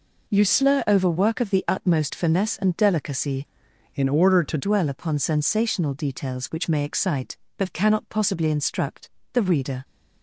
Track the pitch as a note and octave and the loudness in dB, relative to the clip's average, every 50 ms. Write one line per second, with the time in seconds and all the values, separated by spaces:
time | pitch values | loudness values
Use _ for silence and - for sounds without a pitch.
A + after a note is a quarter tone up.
0 | _ _ _ _ _ _ G#3 G3 G#3 G3 - - C4+ C4+ C#4 C#4 - - G#3 G3 | _ _ _ _ _ _ 2 2 2 2 2 2 2 2 2 2 2 2 2 2
1 | F#3 F3+ E3 E3 G3 A3 A3 - A#3+ G3 - F#3+ - - F#3+ - _ F3+ E3+ D#3 | 2 2 2 2 0 0 0 -2 -2 0 0 0 0 -2 -6 -2 _ 2 2 2
2 | D3+ - - - - D#3+ D#3+ F3+ G#3 G#3+ - - - F#3+ E3+ - G#3 G3+ F#3 D3+ | 0 -2 -4 -2 0 2 2 2 0 -2 -4 -2 -2 -2 2 2 2 2 2 0
3 | - - C3+ - - C#3+ C3+ C3+ C#3+ _ _ _ _ _ _ _ _ _ _ - | -4 -4 -8 -6 -4 -4 -4 -4 -6 _ _ _ _ _ _ _ _ _ _ -2
4 | C3+ C3+ C#3 D#3 F3+ F#3+ F#3 F3+ D#3 - - C#3+ - F#3+ G#3+ G#3 E3+ C#3+ C#3 - | 0 0 2 4 4 4 4 4 2 0 -4 -2 0 0 0 2 0 0 -2 -4
5 | - E3 D3+ D3 - - D#3 D3+ D3 - - G#3+ A#3 A3 - - E3 C#3+ C#3 - | -4 -2 -2 -2 0 0 0 0 0 0 0 0 -2 0 -2 -2 -2 -2 -2 -2
6 | D3+ C#3 C3 - - C3 B2+ B2+ - - - E3 - - D#3+ D3 C#3+ C#3+ - - | -4 -4 -4 -4 -6 -4 -4 -6 -6 -6 -6 -6 -2 0 0 0 0 -2 -4 -4
7 | - G3 D3+ C3 B2 _ - _ - - _ - F#3+ F#3 _ - F#3 G#3+ G#3+ G#3+ | -2 0 -2 -2 -4 _ -12 _ -20 -20 _ -6 -6 -6 _ 0 2 2 2 0
8 | - _ - G#3+ G#3 - G3 D#3+ D#3+ D#3 D3+ D3 - - - - D3+ C3+ _ - | -2 _ -4 -2 -2 -2 -2 0 0 0 0 0 -2 -2 -2 -2 -4 -4 _ -12
9 | - - _ - - _ - - G#3 F#3 F3 C#3 C3 - C3 C3 C3+ _ _ _ | -20 -20 _ -20 -20 _ -2 0 2 2 2 0 0 -2 -6 -6 -8 _ _ _
10 | _ _ _ _ | _ _ _ _